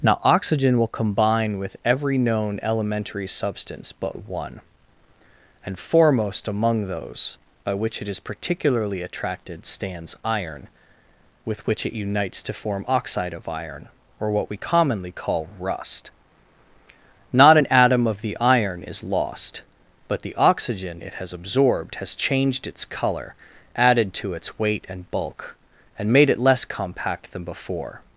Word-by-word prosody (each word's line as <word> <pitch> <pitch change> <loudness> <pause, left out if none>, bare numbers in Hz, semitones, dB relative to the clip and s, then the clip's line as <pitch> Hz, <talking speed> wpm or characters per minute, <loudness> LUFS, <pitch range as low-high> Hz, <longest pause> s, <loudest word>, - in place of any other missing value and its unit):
Now, - - +5
oxygen 135 -5 +4
will 115 - +3
combine 110 -1 +1
with 95 0 -7
every 135 +3 +2
known 110 -5 0
elementary 105 -3 -3
substance - - -1
but - - -7
one, - - -8 1.0
and 95 0 -8
foremost 130 - +3
among 110 0 0
those 95 - -5 0.3
by 100 - -2
which 110 +3 -3
it 100 - -7
is 95 -3 -4
particularly 110 - -2
attracted 90 - -8
stands 85 -4 -1
iron, 100 -10 -4 0.8
with 110 -2 -6
which 110 - 0
it - - -4
unites 100 -3 -1
to - - -4
form 100 -2 -5
oxide 120 -9 0
of 85 - -13
iron, 80 -3 -8 0.3
or 105 0 -2
what 105 - -1
we 105 - -7
commonly 115 - +1
call 80 -1 -4
"rust." 95 +1 -1 1.2
Not 145 +5 +10
an 150 -3 +6
atom 125 -1 +6
of 105 -3 -2
the 110 -2 -5
iron 115 -8 +3
is - - +2
lost, - - -1 0.4
but - - -4
the - - -9
oxygen 90 -3 +2
it - - -12
has 95 -1 -4
absorbed 110 +10 +1
has - - -1
changed 135 -1 +1
its - - -2
colour, - - -4 0.4
added 120 -5 +4
to 95 -3 -3
its 85 +5 -7
weight 105 -1 -1
and 90 -1 -12
bulk, - - -6 0.4
and 105 +3 -1
made 140 +2 +8
it - - +2
less 130 0 +5
compact 95 -3 -6
than 95 - -8
before. 85 - -9
105 Hz, 145 wpm, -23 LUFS, 95-125 Hz, 1.2 s, Not